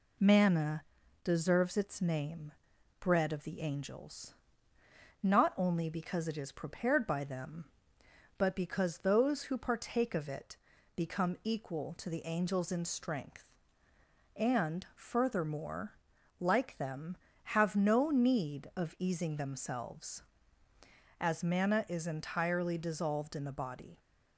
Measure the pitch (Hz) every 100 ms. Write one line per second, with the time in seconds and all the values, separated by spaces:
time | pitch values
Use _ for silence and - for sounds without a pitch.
0 | _ _ 196 208 202 165 151 156 - _
1 | - _ - 170 170 180 180 214 196 -
2 | 175 160 147 165 151 - _ _ _ _
3 | 180 175 156 151 160 - 156 160 - 127
4 | 151 - - - _ _ _ _ _ -
5 | - _ 190 202 - - 180 170 160 165
6 | - 180 160 151 139 - 143 - 240 294
7 | 220 143 143 131 131 156 160 _ _ _
8 | - - _ _ 190 185 175 - 180 -
9 | 190 208 269 285 - 262 - 233 - 233
10 | 233 165 147 139 - - _ _ _ -
11 | 165 - 180 - 220 220 - 165 135 170
12 | 180 160 165 165 180 190 170 175 170 -
13 | - 143 - - - _ _ _ _ _
14 | _ _ _ - 220 254 160 170 - -
15 | - 240 262 208 156 151 156 - 208 -
16 | _ _ _ _ 180 220 254 - 135 135
17 | 160 185 _ _ - 214 208 208 202 226
18 | 311 269 247 247 151 143 - - 160 -
19 | 185 170 170 147 139 135 - 127 117 147
20 | - - - _ _ _ _ _ - -
21 | _ _ 170 160 170 180 196 214 226 175
22 | 165 156 - - 170 175 175 170 156 151
23 | 160 147 151 151 143 135 127 127 - 170
24 | _ _ _